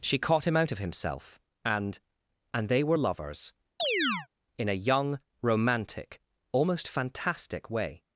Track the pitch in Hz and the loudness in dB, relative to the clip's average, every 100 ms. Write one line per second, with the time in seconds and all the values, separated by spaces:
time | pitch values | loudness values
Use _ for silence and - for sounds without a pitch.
0 | - 135 - 160 170 160 160 98 95 - | 0 0 2 2 4 2 2 -2 -2 -2
1 | 85 67 - - _ _ 117 107 101 98 | -4 -4 -10 -20 _ _ -2 0 -2 -6
2 | _ _ _ _ _ 120 107 127 147 165 | _ _ _ _ _ -4 2 2 4 2
3 | 117 85 73 76 - _ _ _ 587 415 | 2 -2 -6 -6 -8 _ _ _ 0 2
4 | 285 196 147 _ _ - 104 98 104 131 | 2 -2 -8 _ _ -4 -2 0 2 2
5 | 143 139 _ _ 120 110 117 120 101 - | 2 -4 _ _ 2 4 4 0 -4 -10
6 | - - _ _ _ 127 165 175 - 147 | -12 -18 _ _ _ 0 2 0 -2 -4
7 | 127 - 180 170 - 85 - 110 85 73 | -4 -2 -4 -4 -6 -8 -4 -4 -4 -6
8 | _ | _